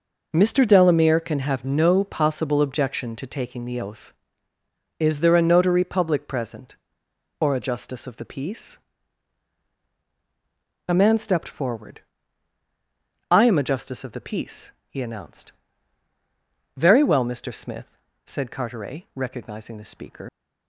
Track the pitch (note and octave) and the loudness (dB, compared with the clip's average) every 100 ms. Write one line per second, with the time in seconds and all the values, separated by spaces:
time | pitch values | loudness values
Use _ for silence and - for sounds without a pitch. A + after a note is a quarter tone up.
0 | _ _ _ D#3+ G#3 - A3+ G3 F#3 E3 | _ _ _ 2 2 4 6 8 8 6
1 | D#3+ D#3+ E3 D3 C3+ C3+ C3 C#3+ E3 F#3 | 4 2 0 -4 -2 -4 -2 2 2 2
2 | G3 - D#3 - C#3+ D3 D3 C#3 C3+ - | 0 0 0 0 -2 0 0 0 -2 -4
3 | A#2+ A2+ B2+ C#3 B2 B2+ A#2+ B2 G2+ A2+ | -8 -10 -10 -8 -6 -6 -6 -6 -6 -10
4 | - _ _ _ _ _ _ _ _ _ | -20 _ _ _ _ _ _ _ _ _
5 | D#3 D3 E3 E3+ E3 F3 F#3 F3+ F3+ F#3+ | 0 2 4 4 6 4 4 0 0 -2
6 | E3 D3 - C3 A2+ A2 C3 - _ _ | 0 -2 -2 -6 -6 -10 -18 -20 _ _
7 | _ _ _ _ D3 C3+ A#2+ A#2+ - B2+ | _ _ _ _ 0 0 -2 -6 -6 -10
8 | - A#2 A2+ - D3 A3+ - - _ _ | -10 -12 -12 -8 -8 -10 -16 -20 _ _
9 | _ _ _ _ _ _ _ _ _ _ | _ _ _ _ _ _ _ _ _ _
10 | _ _ _ _ _ _ _ _ - F3 | _ _ _ _ _ _ _ _ -2 2
11 | G#3 A3 - F3 - - C3 A2+ G#2+ - | 4 2 0 -2 -4 -6 -6 -6 -10 -20
12 | _ _ _ _ _ _ _ _ _ _ | _ _ _ _ _ _ _ _ _ _
13 | _ _ _ F3+ A#3+ E3 C3+ C3+ - B2+ | _ _ _ 4 6 4 2 -2 -4 -10
14 | B2 A#2 - G3+ - - - _ _ C#3 | -8 -10 -6 -6 -6 -12 -18 _ _ -8
15 | A#2+ A2 E2 - - _ _ _ _ _ | -6 -8 -12 -16 -20 _ _ _ _ _
16 | _ _ _ _ _ _ _ - E3 A#3+ | _ _ _ _ _ _ _ 0 4 4
17 | C#4 C#3+ B2 A#2+ - - - A#2 - _ | 4 2 0 -4 -8 -10 -10 -10 -12 _
18 | _ _ - - B2 - A#2+ A#2+ G#2 D3+ | _ _ -10 -8 -6 -6 -6 -6 -10 -12
19 | _ - B2+ B2+ G#2+ G#2+ - A2 G#2 - | _ -8 -6 -6 -10 -12 -10 -14 -14 -14
20 | - - F#2+ _ _ _ | -16 -12 -16 _ _ _